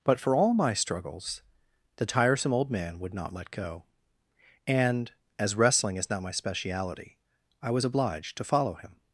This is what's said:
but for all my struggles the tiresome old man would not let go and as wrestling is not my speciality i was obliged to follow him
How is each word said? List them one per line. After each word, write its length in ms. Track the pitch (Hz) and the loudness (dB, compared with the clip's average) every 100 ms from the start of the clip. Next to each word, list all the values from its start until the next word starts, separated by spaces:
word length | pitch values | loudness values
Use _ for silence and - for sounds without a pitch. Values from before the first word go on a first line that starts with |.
but 160 | - 127 | 4 2
for 160 | - | 4
all 180 | 131 214 | 4 4
my 200 | 233 143 | 4 2
struggles 680 | 101 - 87 82 85 - - _ _ _ _ _ - | 0 -2 -4 -6 -10 -10 -12 _ _ _ _ _ -6
the 80 | |
tiresome 480 | 113 131 120 135 143 | 0 4 4 4 2
old 180 | 123 139 | 0 0
man 280 | 107 85 85 | -2 -4 -6
would 140 | 90 | -8
not 200 | 95 85 | -6 -8
let 180 | 90 87 | -8 -10
go 320 | - 90 85 _ _ _ _ _ _ _ _ | -8 -8 -10 _ _ _ _ _ _ _ _
and 460 | - 131 123 123 120 _ _ - | -2 2 2 0 -6 _ _ -4
as 180 | 104 | -2
wrestling 420 | 104 120 - 104 92 | 4 6 6 0 -4
is 120 | - | -4
not 140 | 101 | -4
my 80 | 92 | -4
speciality 880 | - 101 92 95 92 92 - - _ _ _ _ _ | -6 -6 -6 -4 -4 -4 -8 -14 _ _ _ _ _
i 100 | 117 | -2
was 140 | 127 | 0
obliged 540 | 127 135 123 80 - - | 2 0 0 -4 -10 -10
to 60 | |
follow 300 | - 143 131 | 0 0 0
him 260 | 82 - - _ | -4 -16 -20 _